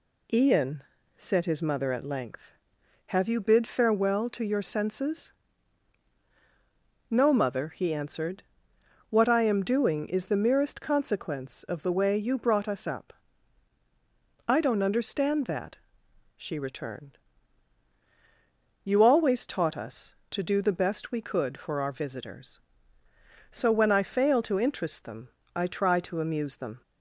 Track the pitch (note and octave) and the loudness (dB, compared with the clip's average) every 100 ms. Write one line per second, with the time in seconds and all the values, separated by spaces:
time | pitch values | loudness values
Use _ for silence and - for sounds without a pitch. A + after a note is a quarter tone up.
0 | _ _ _ A3+ C#4 F#3 C3 D3 - _ | _ _ _ 2 4 4 2 -4 -12 _
1 | _ _ - F#3 E3+ D3+ D#3+ C#3 C3+ B2 | _ _ -2 0 0 -2 -2 -2 -2 -4
2 | D3 C#3 A#2+ - - _ _ _ _ _ | -4 -6 -6 -14 -20 _ _ _ _ _
3 | _ F#3 F#3+ A#3 G3 A3+ A3+ - A#3 G#3 | _ -2 0 -2 4 4 4 0 2 2
4 | G3 G3+ A#3+ - G#3+ G#3 G3 G#3+ G#3+ - | 0 0 -4 -4 -2 -2 -2 -4 -4 -4
5 | C#4 D#4+ - _ _ _ _ _ _ _ | -6 -6 -12 _ _ _ _ _ _ _
6 | _ _ _ _ _ _ _ _ _ _ | _ _ _ _ _ _ _ _ _ _
7 | _ A3+ C#4+ C4 C3 B2+ D#3 - F3 D3+ | _ 4 4 4 2 0 -6 -4 -2 -2
8 | C#3+ - D#3+ F#3+ _ _ _ _ _ _ | -4 -6 -6 -6 _ _ _ _ _ _
9 | _ G#3+ A3+ A#3 A3+ G3+ F#3+ C4 A#3+ D3+ | _ 2 4 4 4 2 2 2 2 0
10 | - F#3 F3+ G3+ A3 C4+ C#4+ - - C#4+ | 0 -2 0 0 2 2 0 -4 -2 -2
11 | C#4 G3 - C#3 C3 - - E3+ F#3 F3+ | 0 -4 -4 -6 -8 -14 -6 -4 0 2
12 | G3 G#3 G#3+ C4 A#3+ G#3 G3+ G3+ E3+ B2+ | 2 0 0 0 2 2 0 -6 -4 -6
13 | - - _ _ _ _ _ _ _ _ | -10 -20 _ _ _ _ _ _ _ _
14 | _ _ _ _ - C#4 D4+ G#3+ G3 G#3+ | _ _ _ _ 0 2 2 0 0 -2
15 | A3+ - C#4 D4+ B3+ C#3 D#2 - _ _ | -4 -2 -2 -2 -2 -6 -8 -18 _ _
16 | _ _ _ _ - D3+ C3+ - B2 G#2+ | _ _ _ _ -10 -6 -6 -8 -10 -10
17 | C#3 _ _ _ _ _ _ _ _ _ | -14 _ _ _ _ _ _ _ _ _
18 | _ _ _ _ _ _ _ _ G3 G3+ | _ _ _ _ _ _ _ _ 0 6
19 | A3+ D4+ D#4 B3 - - D#3+ - A2 - | 8 8 4 0 -4 0 0 -2 -10 -12
20 | - _ _ - F3+ G3+ G3+ F3 F#3 G#3+ | -18 _ _ -8 -2 0 0 0 -2 -2
21 | - A#3 - F#3+ C3+ - - D3 C#3 C3+ | -8 -8 -4 -2 -2 -6 -6 -4 -4 -4
22 | C#3+ C3 - - C3+ - _ _ _ _ | -6 -6 -12 -14 -16 -18 _ _ _ _
23 | _ _ - - - - A#3+ A3 G#3+ G3 | _ _ -20 -20 -20 -2 0 4 4 2
24 | F#3+ - C#4 C4 - G3 B3+ - E3 - | 2 0 2 2 0 0 0 -2 -8 -8
25 | - A2 B2 _ _ - F3+ - F#3+ F3+ | -12 -14 -16 _ _ -4 -4 0 2 2
26 | F3 E3 D#3+ D#3 C#3+ - A#2+ A#2 _ _ | 0 -4 -2 -2 -4 -6 -10 -10 _ _